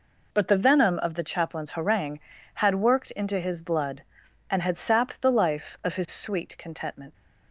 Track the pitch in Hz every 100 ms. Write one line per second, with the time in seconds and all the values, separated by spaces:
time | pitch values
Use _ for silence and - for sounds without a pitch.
0 | _ _ _ 208 196 196 233 294 208 175
1 | 170 160 160 185 165 160 151 - 165 214
2 | 147 147 - - - - 208 190 220 262
3 | - - 202 196 180 170 170 160 143 135
4 | - _ _ _ _ 185 175 175 - 226
5 | 247 - 262 247 170 151 - - 180 190
6 | 175 - - 190 - - 165 156 156 -
7 | 139 _ _ _ _